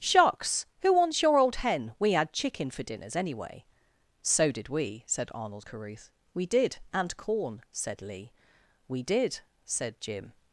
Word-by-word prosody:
"Shucks! 365 -3 +5 0.2
who 380 0 +6
wants 345 -3 +4
your 305 -3 +6
old 255 -2 +5
hen? 130 - -2
We 210 -1 +4
had 155 -2 +2
chicken 170 - -3
for - - -8
dinners, 110 +7 -10
anyway." 165 - -5 0.6
"So 155 -2 +5
did 110 -4 -10
we," 130 -6 -4
said 125 - -1
Arnold 105 -2 -11
Carruth. 110 -1 -13 0.2
"We 180 +1 -3
did, 245 +8 +2 0.2
and 185 -2 -2
corn," 165 - -4
said - - -5
Lee. 100 +3 -12 0.6
"We 130 -1 -5
did," 245 - 0 0.2
said - - -3
Jim. - - -9
155 Hz, 160 wpm, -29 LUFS, -, 0.6 s, who